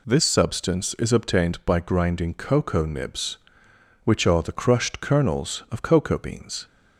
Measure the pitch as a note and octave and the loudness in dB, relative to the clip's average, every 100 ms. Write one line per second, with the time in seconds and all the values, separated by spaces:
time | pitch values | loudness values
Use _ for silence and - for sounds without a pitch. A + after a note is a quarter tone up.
0 | - C3+ - - E2 - - F2+ - - | 2 2 4 2 2 0 -4 -2 -4 -4
1 | A2+ A#2 - G2 E2+ E2+ - F2 E2+ F#2 | 2 2 2 2 2 -2 0 0 2 0
2 | F2 F2 E2+ - - C#3+ - E2+ D#2 C#2+ | 0 0 -4 -6 0 0 2 -2 -2 -6
3 | B1 - - - _ _ _ _ _ _ | -8 -8 -10 -10 _ _ _ _ _ _
4 | - G#2+ G#2 E2+ E2 - - A#2+ - - | 0 2 4 2 0 -2 2 2 0 -8
5 | - C#3+ B2+ C#2 - - - - - E3 | 0 2 2 -2 -6 -10 -10 -10 2 2
6 | - - - - - - - _ _ | 2 -4 -4 -12 -12 -14 -14 _ _